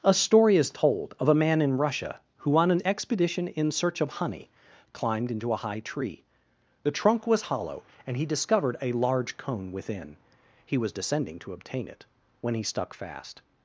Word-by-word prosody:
A 195 0 +7
story 215 +1 +7
is 150 - +3
told - - +1
of 130 - +2
a 155 - +8
man 155 +1 +4
in 135 -3 +2
Russia, 145 -1 -2 0.2
who 145 +1 +2
on 170 +2 +6
an 175 0 +3
expedition 180 -3 0
in 155 0 -1
search 175 +3 0
of 150 -1 -3
honey, - - -5 0.5
climbed 115 +2 -2
into 115 +1 -3
a 110 - -2
high 105 0 -4
tree. 110 - -7 0.6
The 145 - +1
trunk 220 +2 +2
was 225 -2 +3
hollow, - - -5 0.2
and 130 -1 -5
he 155 - -1
discovered 155 - +1
a 125 -2 -1
large 125 +1 0
cone 100 -9 -6
within. 95 -6 -9 0.5
He 135 - -1
was 110 -4 -1
descending 100 - -3
to 95 - -11
obtain 110 +5 -8
it, - - -18 0.4
when 120 -1 -2
he 110 - -3
stuck - - -4
fast. - - -12
145 Hz, 190 wpm, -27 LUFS, 115-175 Hz, 0.6 s, a